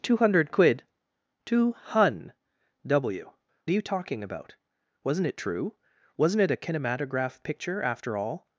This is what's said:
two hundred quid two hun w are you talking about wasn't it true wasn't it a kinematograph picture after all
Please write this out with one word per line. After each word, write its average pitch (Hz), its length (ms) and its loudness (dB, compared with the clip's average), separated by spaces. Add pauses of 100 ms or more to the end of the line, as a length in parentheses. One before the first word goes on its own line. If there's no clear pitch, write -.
two 240 160 2
hundred 196 340 4
quid 139 320 4 (600)
two 233 280 2
hun 170 600 0 (520)
w 117 460 -2 (380)
are 170 40 2
you 202 80 2
talking 180 420 -6
about 92 320 -12 (480)
wasn't 160 240 0
it - 100 -4
true 101 380 -4 (420)
wasn't 185 240 2
it 180 100 2
a 127 60 0
kinematograph 131 880 -4
picture 180 380 -8
after 120 360 -4
all 113 300 -6 (120)